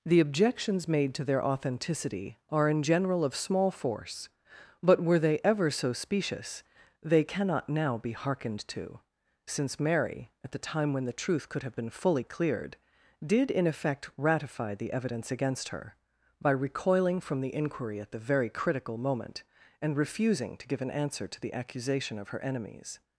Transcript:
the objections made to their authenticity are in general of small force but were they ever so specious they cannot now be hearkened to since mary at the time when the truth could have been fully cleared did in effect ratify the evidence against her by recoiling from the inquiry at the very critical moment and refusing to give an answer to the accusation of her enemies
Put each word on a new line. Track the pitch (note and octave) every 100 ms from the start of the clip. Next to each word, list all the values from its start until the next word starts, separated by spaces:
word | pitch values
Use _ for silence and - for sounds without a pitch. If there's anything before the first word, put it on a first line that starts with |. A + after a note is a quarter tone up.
the | D#3+ E3+
objections | D3+ C#3 A3 B3 - F#3+ E3
made | D#3 C#3
to | C3
their | C#3+ C3+
authenticity | - C3+ C#3+ B2 - D#3 C#3+ F#2+ G2 - _
are | D3+ D3+
in | D3+
general | C#3+ E3 F#3+ F3+
of | C#3+
small | - - F#3+ F#3+
force | - C3+ G#2 - - - _ _ - - _
but | E3+ F#3
were | E3+ E3+
they | D#3 D3+
ever | F#3+ G#3+ D#3+
so | - C3
specious | A#2+ - G3+ - A2 - - _ _ - _
they | D#3+ D#3+
cannot | D3+ F#3 G3 D#3 -
now | D3+ D3+ A#2
be | A#2+
hearkened | A2+ C#3 C3+ A#2+ G#2 -
to | A2 F2 - _ _ _ _ -
since | - C3+ -
mary | D3+ E3 A#2 B2+ B2 _
at | -
the | - -
time | D#3+ D3+
when | C3+
the | B2
truth | - - D3+ -
could | C#3+
have | B2 -
been | A#2
fully | - F#3 D3
cleared | A#2 - E3 A#2+ D2 - _ _ _ _ D3+
did | A3+ C4+
in | - F3
effect | D3 D#3 C#3 - -
ratify | D3 D#3+ C3+ - A2
the | G2+ A#2
evidence | B2+ B2 A#2 -
against | C3 C3+ C3 -
her | D#2+ A#2 _ _ _ _ _
by | D3
recoiling | C3+ C#3 - F#3+ F#3 F3+ F3+
from | - C3+
the | C3
inquiry | - D3+ - A#2 G#2
at | G#2
the | A#2 A2+
very | C#3 A2+
critical | - - C3+ - A2+
moment | C3+ B2 - - - _ - _
and | D3+ C#3+
refusing | D3 - A3+ F3 A2 -
to | -
give | C#3
an | C3
answer | D3 D3 - F#2+
to | -
the | A#2
accusation | B2 A#2+ C3 A#2+ C3+ - G#2+
of | G2+
her | A#2+
enemies | C3+ C3 G#2+ - - - _